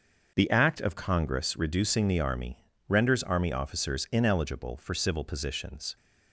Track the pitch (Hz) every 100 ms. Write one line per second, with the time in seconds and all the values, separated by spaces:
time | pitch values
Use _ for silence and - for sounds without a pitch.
0 | _ _ _ - - 117 151 - 104 -
1 | - 90 76 65 - - 82 87 107 113
2 | 101 90 69 62 60 64 _ _ - 104
3 | 120 123 - 90 87 65 69 - - 67
4 | - 117 117 92 73 64 62 60 - -
5 | - 78 69 69 71 - - 67 - -
6 | _ _ _